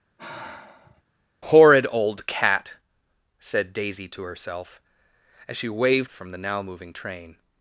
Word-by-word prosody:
'Horrid 150 -3 +8
old 105 -2 -4
cat!' - - -1 0.6
said 95 -2 -5
Daisy 100 -2 -8
to 95 - -15
herself, 90 0 -12 0.7
as - - -11
she 120 - -6
waved 130 +4 0
from 90 -1 -18
the 90 - -13
now 100 +1 -6
moving 90 -3 -16
train. 85 -6 -14
100 Hz, 120 wpm, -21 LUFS, 90-115 Hz, 0.7 s, Horrid